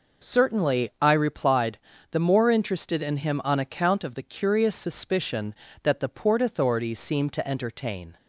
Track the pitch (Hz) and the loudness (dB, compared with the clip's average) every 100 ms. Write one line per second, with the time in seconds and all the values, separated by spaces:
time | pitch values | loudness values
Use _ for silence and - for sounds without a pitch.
0 | _ _ - 247 262 220 156 127 120 _ | _ _ -2 2 2 2 0 0 -2 _
1 | 147 151 151 - 143 131 117 110 _ - | 4 4 2 0 2 2 0 -6 _ -20
2 | _ 165 170 202 233 226 - 185 - 160 | _ 0 4 4 4 2 0 -6 -4 -4
3 | 147 147 151 143 139 139 131 - 175 196 | -2 -2 -2 -2 0 -2 -2 -2 0 0
4 | 143 123 - - 196 214 220 - 175 - | -4 -10 -14 -4 0 2 0 -2 -8 -8
5 | - 185 - 117 107 - - - 151 139 | -4 -4 -2 -4 -6 -10 -20 -4 -2 0
6 | 131 - 214 220 247 - 131 117 117 113 | -4 -2 0 2 0 0 0 0 -2 -6
7 | - 147 143 - - 135 120 - 123 95 | -4 -2 -2 -4 -4 -4 -6 -6 -8 -8
8 | 85 87 | -12 -18